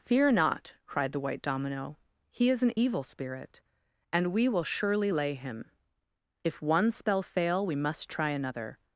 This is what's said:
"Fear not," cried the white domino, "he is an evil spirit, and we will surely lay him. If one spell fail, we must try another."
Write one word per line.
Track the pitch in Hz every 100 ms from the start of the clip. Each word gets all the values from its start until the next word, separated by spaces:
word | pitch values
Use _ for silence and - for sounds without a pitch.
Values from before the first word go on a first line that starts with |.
"Fear | - 247 285
not," | 220 156 - - -
cried | - 147 139
the | 143
white | 135 131
domino, | 147 135 139 139 139 151 _ _ _
"he | - 247
is | 254
an | 247
evil | - 247 190
spirit, | 131 - 131 131 - - _ _ _ _ _
and | 170 180
we | 196 247
will | 202
surely | 160 - 202 208 202
lay | 160 147
him. | 139 131 113 - _ _ _ _ _ _ _
If | 165 -
one | 151 165 220
spell | - - 196
fail, | - - 170 180
we | 202
must | 143 147 160 -
try | - 151
another." | 143 135 123 113 - _